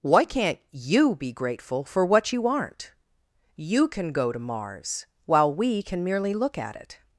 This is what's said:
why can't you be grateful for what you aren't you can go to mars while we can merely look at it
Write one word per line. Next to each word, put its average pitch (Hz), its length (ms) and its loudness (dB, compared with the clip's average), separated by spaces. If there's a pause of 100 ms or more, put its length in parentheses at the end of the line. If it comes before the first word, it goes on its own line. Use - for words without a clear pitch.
why 180 220 6
can't 208 320 -2 (140)
you 180 440 2
be 135 160 -8
grateful 127 520 -4
for 185 240 0
what 214 260 2
you 240 160 0
aren't - 460 -4 (600)
you 208 320 2
can 175 280 -6
go 127 180 0
to 120 60 -6
mars 107 680 -8 (200)
while 151 280 4
we 208 280 -2
can 180 240 -4
merely 196 260 -2
look 214 260 -4
at 107 160 -8
it - 260 -18 (180)